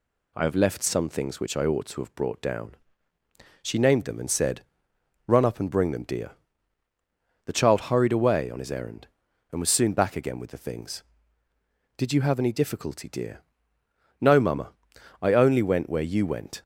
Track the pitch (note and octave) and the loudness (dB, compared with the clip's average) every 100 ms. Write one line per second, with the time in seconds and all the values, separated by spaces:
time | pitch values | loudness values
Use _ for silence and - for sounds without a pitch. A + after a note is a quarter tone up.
0 | _ _ _ - D#2+ F2+ G2+ - - F2+ | _ _ _ -2 0 2 2 0 -2 -2
1 | E2 - C#2 - - C#2+ D#2 D2 - - | -2 -4 -6 -6 -6 -2 0 -2 -4 -10
2 | B1+ - C2 A#1 C2+ A#1 A1 - _ _ | -12 -6 -6 -4 -6 -6 -10 -18 _ _
3 | _ _ _ _ - _ - A2+ C3 C3+ | _ _ _ _ -20 _ -6 2 4 4
4 | - A#1 B1 - C#2 B1 _ _ _ _ | 0 -8 -6 0 0 -2 _ _ _ _
5 | _ _ - A#2+ B2 - F#2+ F#2+ F2+ B1 | _ _ 2 4 4 -2 -2 0 0 -2
6 | A#1 B1 A1 - _ _ _ _ _ _ | -6 -8 -8 -16 _ _ _ _ _ _
7 | _ _ _ _ - - A#2+ G#2+ - B2 | _ _ _ _ -8 2 4 4 2 2
8 | B2 A2+ A#2+ F#2+ B1+ A#1+ C2 C2+ A1+ A1 | 2 2 2 2 -2 -8 -8 -8 -8 -12
9 | - _ _ _ _ E2+ E2+ - A#2 G2 | -20 _ _ _ _ -4 0 2 2 2
10 | F#2+ E2+ C#2 B1 A#1+ - - A#1 A#1 - | -2 -2 -8 -8 -12 -12 -10 -10 -12 -16
11 | _ _ _ _ _ _ _ _ _ - | _ _ _ _ _ _ _ _ _ -8
12 | B2+ C#3+ C#3+ B2+ B2+ A#2 D3 A2 D#2 C2+ | 0 0 2 2 0 0 -2 -2 -8 -10
13 | C2 C2 A1+ - _ _ _ _ _ _ | -10 -8 -10 -12 _ _ _ _ _ _
14 | _ _ C3 C#3+ G#2 C#2+ - _ _ - | _ _ 6 6 4 -2 -6 _ _ -20
15 | - _ G2 A2 C3 C3 F#2+ F2+ - D#2+ | -20 _ 2 6 6 4 2 0 0 -2
16 | E2 G#2 F#2 B1 G1+ - | 0 0 0 -4 -8 -16